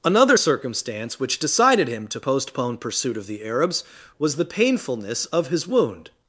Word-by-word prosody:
Another 225 Hz, +12 st, +6 dB
circumstance 115 Hz, -2 st, -1 dB
which 125 Hz, -2 st, -1 dB
decided 235 Hz, -, +5 dB
him 110 Hz, -2 st, -7 dB
to -, -, -6 dB
postpone 130 Hz, -3 st, -3 dB
pursuit 120 Hz, +1 st, -2 dB
of 105 Hz, -3 st, -9 dB
the 105 Hz, 0 st, -10 dB
Arabs 170 Hz, +10 st, 0 dB, 0.3 s
was 150 Hz, -1 st, 0 dB
the 175 Hz, +2 st, -1 dB
painfulness 145 Hz, -, -1 dB
of 170 Hz, +1 st, -1 dB
his 170 Hz, -1 st, -2 dB
wound. 255 Hz, -, 0 dB
135 Hz, 160 wpm, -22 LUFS, 115-175 Hz, 0.3 s, Another